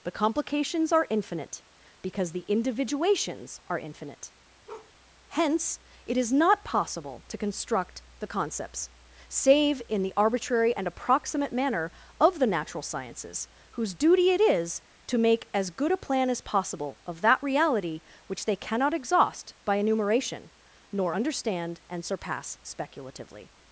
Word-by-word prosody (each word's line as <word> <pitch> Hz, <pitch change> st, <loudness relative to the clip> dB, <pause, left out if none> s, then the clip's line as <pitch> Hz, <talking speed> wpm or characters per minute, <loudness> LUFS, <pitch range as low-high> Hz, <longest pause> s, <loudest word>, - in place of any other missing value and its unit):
The 175 Hz, -, -5 dB
complications 295 Hz, -, 0 dB
are 320 Hz, 0 st, +5 dB
infinite, 180 Hz, -8 st, -4 dB, 0.4 s
because 185 Hz, -2 st, -4 dB
the 180 Hz, 0 st, -7 dB
individuations 275 Hz, -, 0 dB
are -, -, -2 dB
infinite; -, -, -12 dB, 1.0 s
hence 330 Hz, 0 st, 0 dB, 0.3 s
it 245 Hz, -, -1 dB
is 250 Hz, -2 st, +1 dB
not 350 Hz, +10 st, +5 dB
possible -, -, -3 dB
to -, -, -7 dB
construct 205 Hz, -, -3 dB, 0.2 s
the -, -, -7 dB
concepts, -, -, -4 dB, 0.4 s
save 290 Hz, -1 st, +5 dB
in 210 Hz, -3 st, -1 dB
the 190 Hz, 0 st, -2 dB
arbitrary 230 Hz, +2 st, +3 dB
and 190 Hz, -, -4 dB
approximate 275 Hz, -, 0 dB
manner 240 Hz, -11 st, 0 dB, 0.3 s
of 325 Hz, +3 st, +6 dB
the 260 Hz, -, +4 dB
natural 170 Hz, -8 st, -2 dB
sciences, -, -, -6 dB, 0.2 s
whose 225 Hz, -6 st, -4 dB
duty 360 Hz, -, +6 dB
it 370 Hz, +2 st, +4 dB
is 170 Hz, -, +3 dB, 0.2 s
to 245 Hz, -, 0 dB
make 230 Hz, 0 st, +3 dB
as 195 Hz, -2 st, 0 dB
good 290 Hz, -, -1 dB
a -, -, +4 dB
plan 265 Hz, -7 st, 0 dB
as 250 Hz, -2 st, -1 dB
possible 165 Hz, -8 st, -3 dB
of 175 Hz, -1 st, -9 dB
that 230 Hz, +5 st, +6 dB
reality 265 Hz, -, +1 dB, 0.3 s
which 195 Hz, -1 st, -5 dB
they 210 Hz, -4 st, 0 dB
cannot 260 Hz, +9 st, 0 dB
exhaust 330 Hz, +3 st, +2 dB
by 200 Hz, -1 st, +2 dB
enumeration, 220 Hz, +3 st, +1 dB, 0.4 s
nor 185 Hz, -4 st, -1 dB
understand 190 Hz, -, -2 dB
and 175 Hz, -1 st, -6 dB
surpass 195 Hz, +2 st, -5 dB
speculatively. -, -, -12 dB
230 Hz, 140 wpm, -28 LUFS, 190-290 Hz, 1.0 s, of